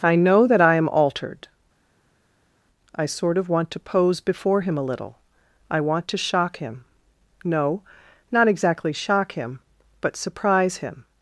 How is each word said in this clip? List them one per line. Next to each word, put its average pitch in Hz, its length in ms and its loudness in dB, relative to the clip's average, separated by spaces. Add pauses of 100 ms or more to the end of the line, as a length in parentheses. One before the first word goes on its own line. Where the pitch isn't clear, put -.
I 170 120 4
know 185 320 6
that 226 140 4
I 165 140 2
am 160 140 0
altered. - 580 -2 (1500)
I 156 120 -2
sort 170 320 -2
of 185 100 -2
want 165 240 0
to - 80 -10
pose 180 400 0
before 196 420 0
him 170 160 -2
a 139 60 -4
little. 117 340 -8 (540)
I 160 80 0
want 156 300 -2
to 202 80 -6
shock 175 400 -2
him; 123 260 -12 (600)
no, 160 400 0 (480)
not 233 160 4
exactly 170 440 0
shock 196 420 -2
him, 127 260 -8 (400)
but - 160 -4
surprise 185 600 0
him. 123 260 -10 (180)